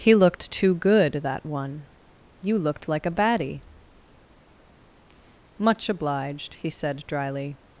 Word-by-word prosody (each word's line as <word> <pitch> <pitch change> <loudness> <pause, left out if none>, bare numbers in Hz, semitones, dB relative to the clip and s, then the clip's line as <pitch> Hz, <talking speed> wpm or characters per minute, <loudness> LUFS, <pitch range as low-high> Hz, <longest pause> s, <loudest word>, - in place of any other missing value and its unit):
He 225 -1 +9
looked 185 -4 +5
too 190 -2 +3
good, 185 -4 +4
that 135 0 -4
one. 145 0 -7 0.6
You 210 +4 +1
looked 150 -7 -3
like 155 +1 -1
a 175 - 0
baddie." 220 +6 +1 2.0
"Much 225 +1 +2
obliged," 145 -6 -4
he 165 - -6
said, 145 -2 -5
dryly. 140 -1 -5
155 Hz, 125 wpm, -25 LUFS, 140-195 Hz, 2.0 s, He